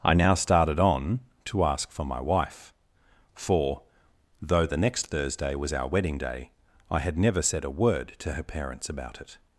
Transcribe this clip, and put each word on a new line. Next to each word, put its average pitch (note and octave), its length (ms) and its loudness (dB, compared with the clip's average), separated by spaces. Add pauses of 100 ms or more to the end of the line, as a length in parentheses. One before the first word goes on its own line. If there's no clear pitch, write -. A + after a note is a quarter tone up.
I E2+ 100 6
now F2 200 8
started E2 460 4
on F2 400 2 (260)
to F#2+ 180 0
ask D2 280 -2
for - 140 -6
my C2 160 -6
wife; E2 520 -2 (640)
for, D2 480 0 (580)
though E2 240 2
the D2+ 120 -2
next G#2+ 300 0
Thursday C#2 480 -4
was C#2+ 180 -4
our C2 140 -4
wedding D#2+ 300 0
day, B1+ 340 -8 (380)
I D#2+ 100 0
had D#2+ 180 -2
never F#2 240 2
said D2+ 220 -2
a C#2 60 -6
word D2 500 -2
to D2 140 -6
her C#2 100 -6
parents C2+ 440 -8
about C2+ 320 -10
it. - 180 -18 (220)